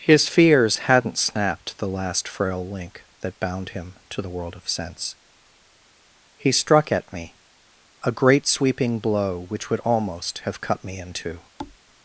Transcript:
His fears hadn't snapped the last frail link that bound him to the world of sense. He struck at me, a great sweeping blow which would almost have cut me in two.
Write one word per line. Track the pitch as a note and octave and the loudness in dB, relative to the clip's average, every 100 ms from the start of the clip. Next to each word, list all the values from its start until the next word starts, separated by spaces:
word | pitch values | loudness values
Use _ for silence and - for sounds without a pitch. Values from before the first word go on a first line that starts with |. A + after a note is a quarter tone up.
His | - D3+ - | 6 6 6
fears | - E3 C#3+ A2+ - - | 4 6 6 4 2 4
hadn't | B2+ A#2+ - | 4 4 -2
snapped | - G#2+ G2+ E2+ - - | -2 0 -2 -4 -10 -8
the | G2 | -4
last | F#2+ F#2+ F2+ - | -4 -2 -4 -4
frail | - F#2+ F#2 F#2 | -4 -2 -2 -6
link | G2 F2 - _ _ | -8 -10 -14 _ _
that | F#2+ - | -10 -4
bound | F#2 F#2 F#2 | -4 -4 -8
him | G2 F2+ F#2 _ | -10 -12 -18 _
to | - | -10
the | F#2 | -8
world | F2+ E2+ | -8 -8
of | F2 - | -10 -8
sense. | - E2+ E2 - - _ _ _ _ _ _ _ _ _ _ _ | -8 -8 -8 -10 -10 _ _ _ _ _ _ _ _ _ _ _
He | _ C#3 | _ 0
struck | B2 - D3+ - | 0 4 4 4
at | F#2+ - | -4 -4
me, | F2+ E2 _ _ _ _ _ _ _ | -14 -14 _ _ _ _ _ _ _
a | - | -6
great | A2+ C3 C#3 - | 2 4 4 2
sweeping | - C3+ B2 B2 A#2 | 2 0 0 -2 -2
blow | A2 G#2 G2 F2+ | 0 0 -2 -4
which | F2+ G#2 - | -6 -8 -4
would | A2 | -4
almost | A2+ A#2 G#2 F2 - - | 0 -2 -2 -6 -8 -6
have | - - | -8 -8
cut | - G#2+ | -4 -4
me | G2 F#2+ | -4 -12
in | F2+ | -10
two. | F2 E2+ E2+ - _ - _ _ _ | -10 -10 -12 -18 _ -14 _ _ _